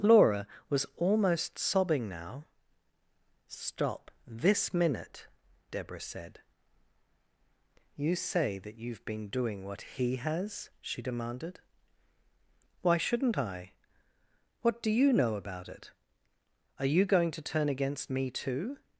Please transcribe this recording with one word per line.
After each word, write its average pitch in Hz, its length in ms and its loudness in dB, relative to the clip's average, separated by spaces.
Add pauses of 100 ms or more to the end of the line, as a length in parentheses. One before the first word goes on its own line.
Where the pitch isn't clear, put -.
Laura 143 440 8 (220)
was 139 260 0
almost 185 600 2
sobbing 165 500 0
now. 90 380 -8 (1000)
"Stop, - 640 -6 (140)
this 127 480 0
minute!" 160 540 0 (440)
Deborah 90 300 -6
said. - 380 -12 (1600)
"You 151 180 0
say 117 440 -2
that 107 180 -12
you've 117 280 -8
been 107 240 -4
doing 107 360 -2
what 98 160 -8
he 123 360 -2
has?" 160 540 -6 (100)
she - 220 -8
demanded. 120 560 -6 (1200)
"Why 170 160 4
shouldn't 233 400 0
I? 95 360 -4 (880)
What 233 200 0
do 214 100 -2
you 262 220 4
know 120 220 4
about 92 340 -8
it? - 220 -14 (880)
Are 139 80 -2
you 165 200 4
going 170 260 2
to 156 100 -10
turn 151 280 0
against 135 400 -2
me, 131 200 0
too?" 165 480 -4 (220)